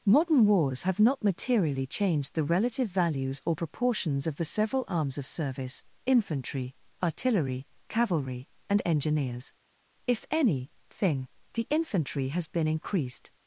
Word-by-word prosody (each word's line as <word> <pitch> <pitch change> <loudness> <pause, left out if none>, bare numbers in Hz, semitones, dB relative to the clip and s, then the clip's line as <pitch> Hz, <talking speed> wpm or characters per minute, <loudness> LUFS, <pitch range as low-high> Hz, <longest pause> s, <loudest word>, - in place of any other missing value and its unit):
Modern 275 - +6
wars 155 -11 +3
have 190 +2 -1
not 245 +5 +4
materially 185 - +1
changed 150 -2 0
the 160 - 0
relative 225 - +1
values 150 -8 0
or 165 - +1
proportions 165 - -1
of 155 -3 -3
the 170 - 0
several 215 - +2
arms 150 -6 -1
of 140 - -4
service: 135 -4 -1 0.2
infantry, 140 - 0 0.3
artillery, 160 - 0 0.2
cavalry, 145 - -1 0.2
and 205 0 +3
engineers. 145 -6 -1 0.5
If 245 -3 -1
any 185 - +1 0.2
thing, 140 -10 -1 0.3
the 230 0 -2
infantry 175 - 0
has 160 +4 -1
been 160 -1 -1
increased 155 - -2
165 Hz, 135 wpm, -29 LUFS, 135-215 Hz, 0.5 s, Modern